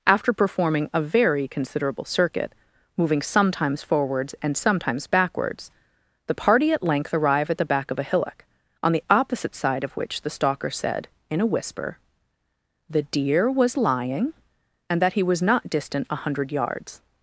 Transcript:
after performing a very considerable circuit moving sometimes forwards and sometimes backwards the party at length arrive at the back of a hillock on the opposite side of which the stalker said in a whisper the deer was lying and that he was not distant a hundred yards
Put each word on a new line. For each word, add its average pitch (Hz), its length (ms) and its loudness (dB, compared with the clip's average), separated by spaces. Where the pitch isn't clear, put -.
after 202 260 4
performing 165 600 0
a 165 80 2
very 151 460 2
considerable 139 600 -4
circuit - 480 0
moving 151 260 2
sometimes 175 600 0
forwards 135 600 -2
and 147 140 -2
sometimes 156 500 -2
backwards - 680 -2
the 156 80 -2
party 254 360 4
at 311 120 0
length 147 300 0
arrive 151 380 2
at 160 60 0
the 165 80 0
back 139 260 -2
of 135 80 -4
a 139 60 -4
hillock - 400 -2
on 165 100 2
the 160 160 -2
opposite - 460 0
side 135 280 -2
of 135 140 -8
which - 240 -8
the - 80 -6
stalker 143 420 -2
said - 380 -4
in 156 120 0
a 226 60 2
whisper - 520 -4
the 151 140 0
deer 147 480 0
was 262 260 2
lying 143 560 0
and 175 120 2
that 185 120 2
he 196 100 0
was 180 200 0
not 202 260 2
distant 143 400 -2
a 151 80 -4
hundred 139 340 -4
yards - 500 -4